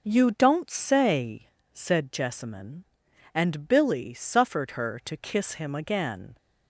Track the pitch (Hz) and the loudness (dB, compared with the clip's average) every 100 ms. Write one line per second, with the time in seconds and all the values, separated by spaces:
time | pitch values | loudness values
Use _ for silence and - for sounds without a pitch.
0 | 214 226 247 214 254 330 311 - - 269 | 2 4 4 6 6 6 -2 -8 2 4
1 | 254 147 117 107 _ _ _ - - 170 | 4 2 -2 -10 _ _ _ -16 0 0
2 | 139 - 127 - 120 98 98 156 - _ | 0 -4 -4 -4 -10 -10 -12 -16 -18 _
3 | _ _ - 151 175 147 147 269 294 139 | _ _ -6 -2 0 -2 2 4 4 -2
4 | 113 120 - 240 254 160 135 - 117 113 | -6 -12 0 2 2 -2 -6 -6 -6 -6
5 | - 156 - 208 - - 151 147 151 208 | -12 -12 -6 -6 -4 -8 -8 -8 -4 -4
6 | 147 95 101 113 _ _ | -2 -6 -12 -20 _ _